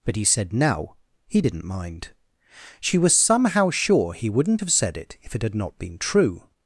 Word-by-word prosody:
But - - -5
he 110 - -4
said 105 -1 +2
now 150 +7 -1 0.3
he 215 - +1
didn't 85 - -3
mind. 85 -2 -11 0.7
She 180 - 0
was 175 -2 +5
somehow 220 -5 +4
sure 145 - +1
he 110 +6 -6
wouldn't 205 - 0
have 200 -4 -5
said 110 - +2
it - - -15
if - - -16
it 120 - -6
had 110 -1 -4
not 105 -2 -7
been 85 0 -13
true. 175 - 0
115 Hz, 200 wpm, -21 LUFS, -, 0.7 s, was